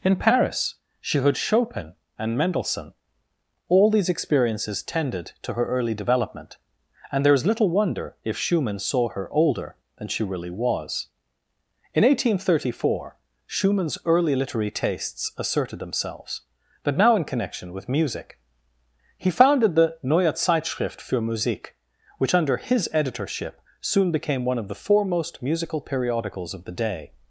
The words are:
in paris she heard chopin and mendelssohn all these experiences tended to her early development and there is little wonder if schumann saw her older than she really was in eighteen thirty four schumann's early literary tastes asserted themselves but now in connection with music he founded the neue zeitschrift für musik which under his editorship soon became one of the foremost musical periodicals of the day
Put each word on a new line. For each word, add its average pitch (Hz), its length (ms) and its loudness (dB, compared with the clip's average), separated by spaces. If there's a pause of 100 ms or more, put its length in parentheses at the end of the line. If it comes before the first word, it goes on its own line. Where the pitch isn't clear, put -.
in 196 120 4
paris 220 600 0 (240)
she - 200 -2
heard 135 180 2
chopin 156 560 0 (240)
and 113 200 -2
mendelssohn 131 560 -2 (760)
all 196 220 6
these 202 180 2
experiences 117 760 0
tended 127 500 -4 (100)
to 117 100 -6
her 117 120 0
early 120 280 -2
development 107 640 -2 (540)
and 139 140 0
there 143 80 8
is 131 120 2
little 214 240 2
wonder 160 540 -2
if 110 140 -2
schumann 120 420 0
saw 120 300 0
her 95 220 -6
older 143 440 0 (240)
than 107 80 -8
she - 160 -4
really 90 260 -4
was 95 580 -4 (840)
in 156 100 4
eighteen 233 360 2
thirty 147 460 0
four 85 320 -2 (280)
schumann's 190 600 0
early 165 300 4
literary 113 360 -2
tastes - 640 -4
asserted 127 400 -2
themselves - 640 -8 (420)
but 143 140 0
now 226 180 6
in 180 80 0
connection 95 480 -4
with 95 180 -8
music 131 500 -2 (800)
he 185 100 0
founded 247 460 4
the 165 260 4
neue 156 320 2
zeitschrift - 680 -2
für 120 240 -2
musik 113 520 -4 (420)
which - 160 0
under 147 240 2
his - 340 -2
editorship 113 680 -4 (200)
soon 190 300 2
became 139 340 -2
one 127 120 0
of 107 100 -4
the 101 140 -10
foremost 190 640 2
musical 160 360 -2
periodicals 117 760 -4
of 90 100 -14
the - 60 -8
day 90 400 -4 (200)